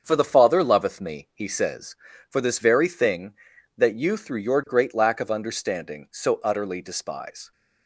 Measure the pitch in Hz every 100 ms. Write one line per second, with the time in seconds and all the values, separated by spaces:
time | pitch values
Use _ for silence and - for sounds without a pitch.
0 | - 156 139 139 117 170 139 101 98 -
1 | 90 76 - _ 101 - 92 65 - -
2 | - - _ 135 123 117 113 123 175 -
3 | 120 87 98 _ - _ _ - 120 110
4 | 160 214 - 120 101 139 143 123 131 110
5 | 110 113 120 107 107 - - 90 80 73
6 | 71 - 135 113 107 104 101 90 87 87
7 | - 69 65 - - _ _ _